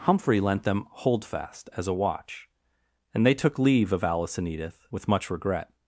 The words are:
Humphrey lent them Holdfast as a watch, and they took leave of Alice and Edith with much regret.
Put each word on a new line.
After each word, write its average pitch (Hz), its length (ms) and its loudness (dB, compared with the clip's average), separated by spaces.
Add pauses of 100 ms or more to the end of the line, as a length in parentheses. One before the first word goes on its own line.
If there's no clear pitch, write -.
Humphrey 143 340 4
lent 98 240 2
them 101 260 -2
Holdfast - 880 -4
as 90 100 -4
a 95 60 -2
watch, - 560 -4 (640)
and 110 100 2
they 131 120 6
took 147 240 0
leave 127 340 4
of 92 100 -2
Alice 85 360 -2
and 90 80 -4
Edith 80 420 -10
with - 200 -6
much 101 200 0
regret. 90 440 -4 (140)